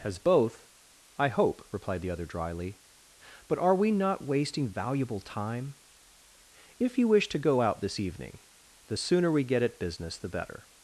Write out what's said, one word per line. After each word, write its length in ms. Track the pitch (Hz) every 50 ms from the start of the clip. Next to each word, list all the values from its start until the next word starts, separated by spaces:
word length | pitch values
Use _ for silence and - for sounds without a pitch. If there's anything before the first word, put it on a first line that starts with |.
| -
"As 140 | 107 92
both, 500 | - - 170 185 156 113 113 - - - - - - - - - - - - - -
I 80 | 143
hope," 400 | 139 104 196 208 107 - - - -
replied 300 | - 98 - - 95 92
the 80 | 85 92
other 160 | 87 82 85
dryly, 560 | 80 - 87 82 85 85 85 87 92 104 - - - - - - - - - - - - - -
"but 120 | - 160 -
are 160 | 165 180 190
we 160 | 185 208 220
not 320 | 214 196 190 190 196 - -
wasting 440 | 135 139 139 147 143 - 156 139
valuable 520 | 113 92 101 95 120 139 143 131 123 117 98
time? 560 | - - - 107 104 110 117 120 127 139 135 - - - - - - - - - - - - - - - - - - - - -
If 180 | 240 247 -
you 100 | - 240
wish 220 | 226 214 208 - -
to 80 | -
go 240 | 156 143 160 139 127
out 200 | 120 104 - -
this 180 | 101 95 - -
evening, 400 | 104 90 87 - 64 - - - - - - - - - - - -
the 100 | - 113
sooner 340 | 101 - - 175 180 175 170
we 140 | 156 147 135
get 180 | 123 131 120
at 160 | 120 113 -
business 400 | - - 110 - - 85 82 -
the 120 | - - 92
better. 380 | 87 87 - - - - - - - -